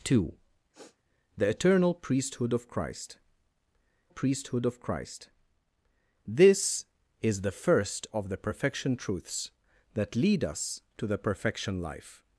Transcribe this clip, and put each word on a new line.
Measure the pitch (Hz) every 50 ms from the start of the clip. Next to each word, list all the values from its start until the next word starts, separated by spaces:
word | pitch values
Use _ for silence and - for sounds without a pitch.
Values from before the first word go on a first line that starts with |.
| -
Two, | - 143 113 85 - - _ _ _ _ _ _ _ _ - - - _ _ _ _ _ _ _ _ _
The | - 101 101
eternal | 113 - - 180 196 185 180 175 175
priesthood | - - - 131 135 131 - - - 123 120 120
of | 117 - -
Christ | - 107 82 65 62 - - - - _ _ _ _ _ _ _ _ _ _ _ _ _ _ _ _ _ _
priesthood | _ _ - - 131 139 135 - - - 123 120
of | 123 - -
Christ: | - - 90 71 60 - - - - _ _ _ _ _ _ _ _ _ _ _ _ _ _ _ _ _ _ _ _
this | - 107 123 185 196 196 - - - - - - _ _ _ _ _ _ _
Is | - 110 107 98
the | 92 101
first | - - - 180 170 113 101 - - - - - -
of | 110 98 95
the | 95
perfection | - - 104 104 - - 139 - - - 143 127
truths | - - - 98 85 - - - - - - _ _ _ _ _ _ _ _ _
that | 110 101 - -
lead | 113 143 202 208 156 104
us | 78 80 - - - - - _ _ _
to | - -
the | 101 104
perfection | 95 - 107 98 - - 113 - - - 110 95 90
life. | 85 78 69 - - - - - _ _ _